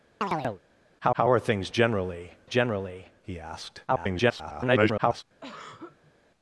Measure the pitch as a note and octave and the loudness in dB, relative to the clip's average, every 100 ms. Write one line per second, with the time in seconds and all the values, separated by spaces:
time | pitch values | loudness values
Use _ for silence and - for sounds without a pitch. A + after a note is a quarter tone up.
0 | _ _ G3+ E3 B2+ G2 _ _ _ _ | _ _ -4 -2 -4 -8 _ _ _ _
1 | - - A#2 A#2+ - G#2 F2+ - A#2 G#2 | 2 4 4 4 4 0 0 2 2 2
2 | F#2 E2+ F2 - - B2 B2 G2+ F#2+ F#2 | -2 -8 -14 -20 -2 0 2 -2 -6 -12
3 | - _ - F2 D#2+ E2 - - - C3 | -18 _ -12 -10 -10 -14 -14 -14 -2 -2
4 | F#2 F2+ A#2+ - D2+ D2+ B2+ B2+ G#2+ G#2+ | 0 2 2 2 -6 -4 0 4 4 2
5 | A#2+ - - _ C4 - - - E4+ _ | 0 -2 -10 _ -16 -16 -18 -18 -20 _
6 | _ _ _ _ | _ _ _ _